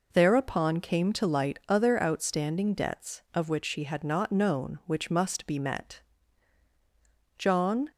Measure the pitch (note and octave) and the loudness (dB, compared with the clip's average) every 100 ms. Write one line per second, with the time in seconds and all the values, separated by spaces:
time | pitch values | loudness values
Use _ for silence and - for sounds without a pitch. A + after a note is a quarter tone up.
0 | _ F3 F3 B3 C4 F3 D#3+ D#3+ - E3+ | _ 4 6 6 2 0 0 0 -2 0
1 | F3+ G#3+ F#3+ D3 C#3 - - G3+ A#3+ A#3+ | 0 0 0 0 -2 -4 0 2 4 2
2 | E3 D#3+ - D#3 D3+ E3 G#3 G3 - - | 0 -2 -4 -2 -2 -2 -2 -2 -4 -6
3 | - - _ F3 D#3+ D3+ - - C#3+ D3+ | -12 -16 _ -4 -2 -2 -4 -6 -6 -6
4 | D3 D#3+ G#3+ G3 G#3 C#3 C#3 D#3 - D#3 | -2 -2 0 2 2 0 -4 -10 -4 -4
5 | - E3+ F#3 - - D3 C#3 - - - | 0 -2 -2 -6 -6 -4 -4 -6 -8 -20
6 | _ _ _ _ _ _ _ _ _ _ | _ _ _ _ _ _ _ _ _ _
7 | _ _ _ - G3 F3+ F3+ A3+ D4 | _ _ _ -2 2 4 2 0 -2